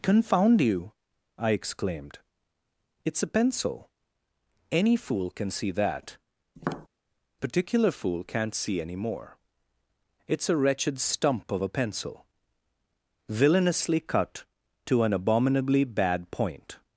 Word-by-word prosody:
"Confound 220 Hz, +2 st, +5 dB
you!" 105 Hz, -4 st, 0 dB, 0.4 s
I 110 Hz, -1 st, +1 dB
exclaimed. 85 Hz, -7 st, -4 dB, 0.9 s
"It's -, -, -1 dB
a -, -, -1 dB
pencil. 255 Hz, -, 0 dB, 0.8 s
Any 210 Hz, +9 st, +4 dB
fool 100 Hz, -, -3 dB
can 100 Hz, +1 st, -6 dB
see 100 Hz, -, -3 dB
that, 100 Hz, +2 st, -3 dB, 1.2 s
particular 180 Hz, -, +1 dB
fool 90 Hz, -, -4 dB
can't 110 Hz, 0 st, -3 dB
see 90 Hz, -5 st, -1 dB
any 85 Hz, +3 st, -9 dB
more. 110 Hz, +4 st, -7 dB, 0.9 s
It's 155 Hz, +4 st, -2 dB
a 175 Hz, -, +4 dB
wretched 135 Hz, 0 st, +1 dB
stump 130 Hz, -5 st, 0 dB
of 95 Hz, -1 st, -1 dB
a 95 Hz, -1 st, -2 dB
pencil, 110 Hz, -4 st, -4 dB, 1.0 s
villainously 160 Hz, +7 st, +3 dB
cut -, -, -2 dB, 0.4 s
to 120 Hz, -3 st, +3 dB
an 110 Hz, -, +2 dB
abominably 130 Hz, +8 st, +3 dB
bad 90 Hz, -, -1 dB
point. -, -, -5 dB
120 Hz, 115 wpm, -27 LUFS, 100-165 Hz, 1.2 s, Confound